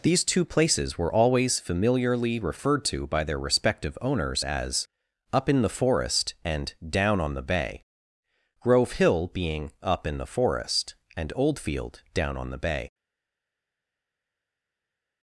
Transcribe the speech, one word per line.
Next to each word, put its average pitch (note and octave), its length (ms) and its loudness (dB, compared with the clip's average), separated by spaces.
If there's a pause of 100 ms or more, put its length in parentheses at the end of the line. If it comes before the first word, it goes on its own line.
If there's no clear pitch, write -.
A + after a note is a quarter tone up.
These E3+ 200 4
two F3 220 2
places D3+ 520 0
were E2+ 160 0
always B2 460 4
familiarly A#2+ 800 0
referred C3 460 0
to C#2 200 -2
by D2+ 180 0
their D2+ 140 -2
respective C#2+ 640 0
owners E2+ 420 0
as C2+ 460 -4 (460)
"Up B2+ 160 2
in C#3 140 4
the F#2+ 60 2
Forest" - 680 0 (100)
and D2+ 300 -4 (120)
"Down G2 320 2
on D2+ 140 -2
the C2+ 100 -6
Bay" C2+ 400 -4 (800)
Grove B2 320 4
Hill F#2 340 2
being D#2 440 -4 (100)
"Up F2+ 240 -2
in D2 120 -4
the C2 100 -6
Forest," - 680 -2 (200)
and D#2 200 -6
Oldfield D2+ 680 -4 (100)
"Down C#2+ 240 -2
on B1+ 140 -8
the C2+ 60 -8
Bay." D2+ 320 -4 (2500)